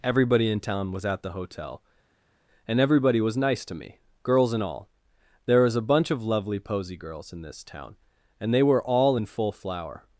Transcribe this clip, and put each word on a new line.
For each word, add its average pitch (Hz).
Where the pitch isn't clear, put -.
Everybody 120
in 107
town 98
was 95
at 95
the 90
hotel, 82
and 117
everybody 135
was 110
nice 135
to 92
me, 67
girls 127
and 110
all. 78
There 123
was 117
a 117
bunch 147
of 127
lovely 104
posy 95
girls 78
in 85
this 73
town, 69
and 110
they 131
were 139
all 127
in 110
full 107
flower. 87